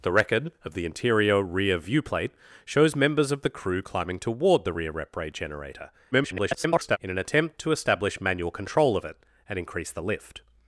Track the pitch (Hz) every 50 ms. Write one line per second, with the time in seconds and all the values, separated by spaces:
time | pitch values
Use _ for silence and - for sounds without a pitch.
0 | - 92 90 104 104 - 117 113 143 165 _ _ - 87 - 92 85 82 - -
1 | - 123 113 107 104 104 101 101 98 87 85 95 98 98 92 85 80 92 123 151
2 | - - 95 82 90 - _ _ - - - - _ - - 139 156 160 147 143
3 | 135 147 151 147 147 135 143 139 - 135 - - - 95 90 95 95 - - 92
4 | 85 87 90 90 - 117 113 120 165 196 175 139 87 95 82 85 82 80 76 80
5 | 73 _ - 87 82 78 76 - 85 76 73 73 71 69 67 - 71 69 _ _
6 | _ _ 123 131 143 - 95 92 101 92 - - - 160 165 - - - 110 -
7 | - 95 92 95 92 - - 151 160 160 _ - - 160 156 - - - 101 87
8 | 101 98 - - 95 92 92 90 85 85 - - 101 - - 151 151 135 104 90
9 | 78 78 80 _ _ _ _ _ _ - 104 92 85 - - 87 80 - - 85
10 | 80 104 104 - - - - - _ _ _ _ _